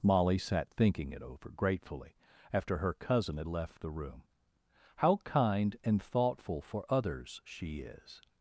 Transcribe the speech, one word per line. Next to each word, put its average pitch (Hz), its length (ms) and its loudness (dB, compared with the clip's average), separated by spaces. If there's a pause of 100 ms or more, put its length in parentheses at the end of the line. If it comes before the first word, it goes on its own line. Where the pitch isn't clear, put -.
Molly 92 340 6
sat - 360 -2
thinking 87 380 2
it - 100 -10
over - 280 -14
gratefully, 92 640 -4 (360)
after 95 260 0
her 85 160 0
cousin 110 440 -2
had 80 100 -6
left 82 360 -4
the 80 100 -6
room. 69 320 -10 (760)
"How 185 200 4
kind 104 680 2
and 107 180 4
thoughtful 123 600 -2
for - 280 -8
others 85 560 -2
she 78 360 -8
is! - 400 -16 (200)